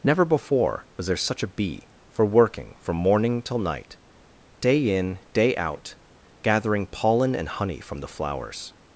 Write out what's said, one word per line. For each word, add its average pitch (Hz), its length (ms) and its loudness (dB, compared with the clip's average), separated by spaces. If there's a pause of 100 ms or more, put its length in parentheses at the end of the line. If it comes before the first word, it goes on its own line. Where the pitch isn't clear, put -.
Never 165 220 4
before 135 600 0 (100)
was 92 80 -6
there 90 120 0
such - 260 -4
a 113 40 -4
bee 98 400 -6 (200)
for - 180 2
working 104 540 2
from 87 160 -4
morning 107 480 2
till 120 180 -6
night, 80 380 -6 (640)
day 127 340 2
in, 92 240 -2 (140)
day 113 240 4
out, 78 380 -6 (480)
gathering 107 420 0
pollen 123 500 0
and 80 140 -6
honey 92 320 -6
from - 200 -10
the 65 80 -10
flowers. 67 680 -8 (220)